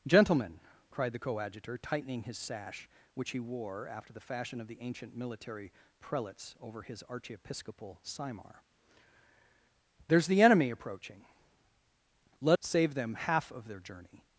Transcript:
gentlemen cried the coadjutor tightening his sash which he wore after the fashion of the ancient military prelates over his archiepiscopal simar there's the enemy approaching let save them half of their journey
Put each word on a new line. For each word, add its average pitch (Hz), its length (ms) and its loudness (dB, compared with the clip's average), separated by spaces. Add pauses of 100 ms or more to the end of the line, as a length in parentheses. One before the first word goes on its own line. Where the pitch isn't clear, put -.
gentlemen 165 540 6 (280)
cried 123 240 -2
the 120 60 -8
coadjutor 107 580 -6
tightening 131 460 -6
his 113 140 -10
sash 104 520 -10 (240)
which 127 180 -6
he 131 80 -6
wore 117 480 -8
after 110 240 -12
the 110 80 -16
fashion 123 400 -8
of 110 80 -10
the 113 140 -14
ancient 120 340 -10
military 113 560 -8 (280)
prelates - 600 -8
over 110 220 -12
his 110 260 -12
archiepiscopal 110 920 -12
simar - 640 -10 (1400)
there's 165 180 8
the 190 160 6
enemy 190 300 10
approaching 104 560 -12 (1120)
let 156 180 6
save 160 360 2
them 113 200 -2
half 160 380 -2
of 113 160 -12
their 98 100 -10
journey 90 460 -16 (140)